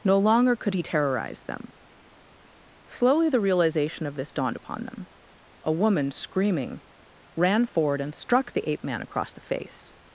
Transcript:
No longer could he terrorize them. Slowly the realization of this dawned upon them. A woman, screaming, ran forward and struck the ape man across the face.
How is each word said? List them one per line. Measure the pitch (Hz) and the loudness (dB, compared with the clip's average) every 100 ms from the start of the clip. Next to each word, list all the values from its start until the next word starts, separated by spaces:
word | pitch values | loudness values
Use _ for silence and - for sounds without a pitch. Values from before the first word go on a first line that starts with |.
No | 190 196 | 4 4
longer | 202 233 254 | 4 4 4
could | 240 - | 0 -2
he | 175 | -2
terrorize | 160 156 143 127 62 - | -2 0 0 -2 -4 -10
them. | - - - - - - - - - - - - - - - | -10 -10 -12 -20 -20 -20 -20 -20 -20 -20 -20 -20 -20 -20 -18
Slowly | - 247 311 320 | 2 4 4 4
the | 254 | 2
realization | 196 180 165 156 151 - 151 | 4 4 4 2 -2 -2 -6
of | 143 | -6
this | 139 | -6
dawned | - 127 | -2 -2
upon | - - - | -4 -8 -10
them. | - - 180 - - - - - | -10 -12 -16 -18 -20 -20 -20 -6
A | 160 | -2
woman, | 160 214 180 139 | 2 2 2 0
screaming, | - - 185 202 165 104 73 - - - - - - | -6 -6 -2 0 0 -4 -10 -16 -20 -20 -20 -12 0
ran | 180 214 240 | 2 2 2
forward | - 151 139 | 0 0 0
and | 143 | -4
struck | - - 240 262 | -8 0 0 0
the | 180 - | -4 -2
ape | 151 | -4
man | 147 123 | -4 -6
across | - - - | -4 -6 -6
the | - | -10
face. | - - - - - - - | -6 -6 -6 -16 -20 -20 -20